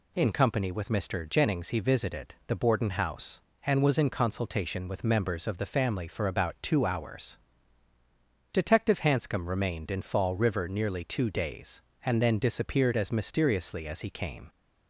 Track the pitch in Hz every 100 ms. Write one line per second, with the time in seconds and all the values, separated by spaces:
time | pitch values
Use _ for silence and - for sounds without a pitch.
0 | _ - 131 - 127 104 95 92 101 107
1 | - 90 80 151 127 90 85 117 98 131
2 | 90 80 - - - 110 120 107 110 92
3 | 85 - - - _ _ - 139 143 143
4 | 143 - 117 - 117 110 87 92 90 95
5 | 113 110 92 85 - 87 101 143 127 98
6 | 85 - 101 92 87 - - 151 101 90
7 | - - - - _ _ _ _ _ _
8 | _ _ _ _ _ 196 - 220 - 196
9 | 156 131 - 98 85 92 95 82 80 95
10 | - 107 92 92 117 104 90 101 107 92
11 | 85 - 120 - 80 62 - - _ _
12 | - 117 120 110 120 - 113 139 127 117
13 | 101 113 - - 156 98 - 87 78 76
14 | 101 - 82 67 69 _ _ _